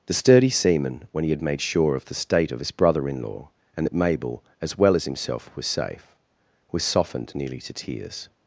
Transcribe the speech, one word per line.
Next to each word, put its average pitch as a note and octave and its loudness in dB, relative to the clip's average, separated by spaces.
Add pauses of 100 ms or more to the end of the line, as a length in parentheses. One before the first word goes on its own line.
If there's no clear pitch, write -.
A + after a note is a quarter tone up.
The F2 -2
sturdy B2+ 8
seaman, D2 0
when D#2 -4
he D#2+ 0
had D2+ -2
made C#2+ -2
sure D#2 0
of C2 -8
the - -12
state E2+ 0
of A#1+ -8
his C#2 -8
brother D#2 2
in C2+ -6
law, G1+ -12 (260)
and D#2+ 0
that - -2
Mabel, D2+ 0 (180)
as E2 -8
well G2 6
as E2 0
himself, C2 -8
was C2 -10
safe, - -6 (560)
was E2+ -2
softened - -2
nearly C2 -6
to - -16
tears. - -10 (160)